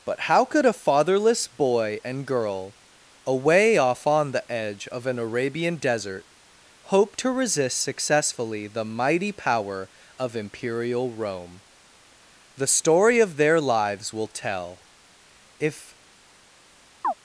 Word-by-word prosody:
But - - -5
how - - +5
could 300 -3 +1
a 245 - +6
fatherless 200 +10 +2
boy 120 -6 -1
and 130 +2 -8
girl, 100 -7 -4 0.5
away 160 +12 +5
off 125 +2 +1
on 150 -1 +2
the - - -4
edge 105 -4 -6
of 125 +1 -10
an 125 -2 -3
Arabian 135 +9 -2
desert, 105 -8 -3 0.6
hope 200 +2 +2
to 255 - -1
resist 185 - 0
successfully 135 -7 -1
the 110 +2 -6
mighty 150 - -1
power 100 - -3 0.3
of 125 -2 -5
Imperial 120 +3 -5
Rome? 95 -4 -9 0.9
The 135 +1 -4
story 200 - +6
of 195 -10 +3
their 150 +2 +5
lives 110 -6 -1
will 110 -1 -6
tell. 90 -4 -8 0.7
If 150 0 -5
125 Hz, 120 wpm, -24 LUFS, 110-160 Hz, 0.9 s, a